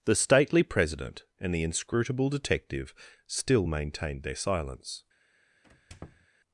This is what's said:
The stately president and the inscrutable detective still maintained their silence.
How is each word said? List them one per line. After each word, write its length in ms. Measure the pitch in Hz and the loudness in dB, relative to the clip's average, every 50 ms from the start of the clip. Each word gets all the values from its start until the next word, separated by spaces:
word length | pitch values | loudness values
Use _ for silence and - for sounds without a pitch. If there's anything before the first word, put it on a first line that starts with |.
| _ | _
The 100 | - 104 | 2 2
stately 480 | - - - 139 135 147 - - 170 175 | 2 6 6 6 6 6 6 4 2 2
president 600 | _ - 104 87 80 80 69 67 60 - - _ _ _ | _ 2 2 2 2 0 -8 -8 -10 -10 -14 _ _ _
and 160 | _ - 90 87 | _ -4 -2 0
the 80 | 82 | 0
inscrutable 680 | 80 82 82 - - - - 117 117 - 127 127 131 139 | 0 0 -2 -4 -4 0 0 0 0 0 0 -2 -2 -2
detective 640 | 143 139 - - - - _ _ - 67 67 - - - - - - _ _ | -2 -4 -2 -2 -2 -2 _ _ -6 -6 -6 -8 -14 -20 -20 -20 -20 _ _
still 400 | - - - - - 131 113 92 | -10 -8 -6 0 2 2 2 2
maintained 580 | 82 78 76 73 73 - - 85 76 71 69 71 | 2 -2 -2 -4 -6 -6 -6 -6 -6 -6 -6 -8
their 120 | 69 65 | -10 -8
silence. 680 | - - 98 98 87 73 67 64 - _ - - - _ _ _ _ _ _ _ _ _ _ _ _ _ _ - _ _ _ - - - - _ _ _ _ _ _ _ _ | -4 -2 -2 -2 -2 -4 -6 -10 -12 _ -16 -16 -16 _ _ _ _ _ _ _ _ _ _ _ _ _ _ -20 _ _ _ -20 -18 -18 -20 _ _ _ _ _ _ _ _